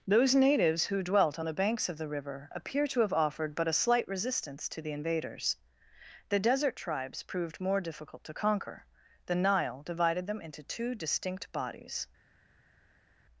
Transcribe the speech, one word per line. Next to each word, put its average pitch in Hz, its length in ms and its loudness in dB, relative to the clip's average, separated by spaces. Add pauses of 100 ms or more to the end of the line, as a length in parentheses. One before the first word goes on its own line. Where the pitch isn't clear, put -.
Those 240 260 6
natives 262 540 6
who 196 160 0
dwelt 180 340 4
on 160 80 -4
the 160 100 -2
banks 202 360 0
of 156 80 -6
the 156 100 -4
river 139 460 -6
appear - 340 -2
to 254 140 0
have 208 100 2
offered 156 420 0
but 165 140 0
a 160 60 2
slight 240 340 2
resistance 190 640 -6
to - 120 -8
the 151 120 -4
invaders: 147 640 -4 (720)
the 202 100 2
desert 254 380 2
tribes 135 440 -4
proved 170 380 -4
more 190 220 2
difficult 160 420 -10
to 156 100 -10
conquer. 208 520 -2 (400)
The 175 100 0
Nile 175 480 2
divided 170 420 0
them 208 140 -4
into - 240 -12
two 240 320 -4
distinct - 560 -4
bodies. - 560 -6 (1300)